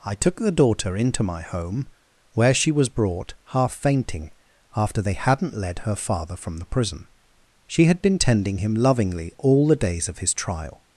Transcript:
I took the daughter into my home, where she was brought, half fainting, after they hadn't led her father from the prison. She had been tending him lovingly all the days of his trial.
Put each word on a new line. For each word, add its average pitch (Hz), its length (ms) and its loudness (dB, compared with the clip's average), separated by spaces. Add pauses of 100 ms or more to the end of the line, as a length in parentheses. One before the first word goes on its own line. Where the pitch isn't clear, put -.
I 104 120 -4
took - 220 2
the 220 140 0
daughter 113 460 2
into 120 260 0
my 85 180 -2
home, 92 460 -6 (460)
where 120 200 4
she 156 180 2
was 143 180 2
brought, 92 460 -2 (100)
half 131 260 0
fainting, 120 600 -2 (440)
after 107 260 0
they 95 120 -2
hadn't 135 400 0
led 92 260 -6
her 104 160 -4
father 90 400 -6
from 82 220 -10
the 85 80 -12
prison. 90 420 -4 (580)
She - 180 4
had 175 160 4
been 196 180 2
tending 101 420 2
him 107 160 -2
lovingly 107 640 0
all 139 280 4
the 151 100 4
days 87 320 -2
of 85 100 -10
his - 160 -4
trial. 80 500 -8 (140)